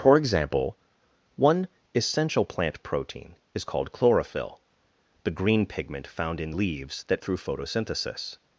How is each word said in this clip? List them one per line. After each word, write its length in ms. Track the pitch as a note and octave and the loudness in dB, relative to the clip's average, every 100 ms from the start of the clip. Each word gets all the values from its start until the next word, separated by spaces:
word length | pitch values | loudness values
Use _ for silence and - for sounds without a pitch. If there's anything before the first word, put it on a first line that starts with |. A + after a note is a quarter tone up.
For 160 | C3+ D3 | 8 8
example, 600 | C#3 F2+ D2 C#2 C2 - _ _ _ _ _ | 6 0 2 0 -2 -6 _ _ _ _ _
one 320 | - C#3 F3 F#3 _ _ | 2 4 4 -2 _ _
essential 500 | A#2 - - D#3 B2 | -2 0 0 0 0
plant 380 | G2+ - E2 - | 0 -2 -2 -4
protein 540 | - D2 C#2 - - - _ | -4 -4 -4 -12 -16 -20 _
is 100 | - | -10
called 280 | - C#2+ - | -4 -4 -4
chlorophyll, 680 | - B2 G#2+ - - G1+ - _ _ _ _ _ _ | 2 4 4 2 -6 -8 -12 _ _ _ _ _ _
the 120 | - E2+ | -6 0
green 300 | F#2+ A2 G2+ | 2 2 2
pigment 400 | - C#2 C#2+ C2+ | -4 -8 -10 -10
found 340 | - E2 E2 | -6 -4 -4
in 160 | D#2+ | -4
leaves 480 | E2 G2 D2 C2+ - - | -2 -2 -4 -8 -14 -4
that 120 | F#2 | -2
through 160 | - F2+ | 0 -4
photosynthesis. 1000 | - C#2 C#2 A2+ A2 - - - - - _ | -4 -6 -4 -4 -4 -6 -6 -8 -14 -16 _